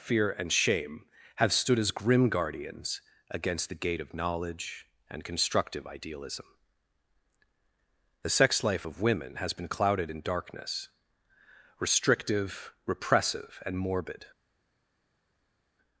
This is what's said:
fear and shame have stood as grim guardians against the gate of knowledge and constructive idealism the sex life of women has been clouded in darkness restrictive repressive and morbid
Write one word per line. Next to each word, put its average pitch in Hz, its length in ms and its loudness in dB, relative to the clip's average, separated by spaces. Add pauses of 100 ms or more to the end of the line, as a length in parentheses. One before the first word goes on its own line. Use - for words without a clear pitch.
fear 107 300 2
and 87 200 -4
shame 78 540 0 (300)
have 110 180 4
stood - 240 4
as 104 140 2
grim 123 380 4
guardians 78 720 -4 (280)
against 87 400 -4
the 87 80 -8
gate 85 240 -2
of 73 140 -10
knowledge 85 720 -4 (240)
and - 160 -10
constructive 87 600 2
idealism 71 600 -10 (1800)
the 85 60 -2
sex - 340 4
life 98 220 0
of 82 180 -6
women 82 340 0
has 90 180 -4
been 87 140 -8
clouded 98 440 0
in 78 100 -6
darkness - 680 -6 (920)
restrictive - 920 0 (120)
repressive - 800 0
and 92 120 -4
morbid 92 480 -4 (1700)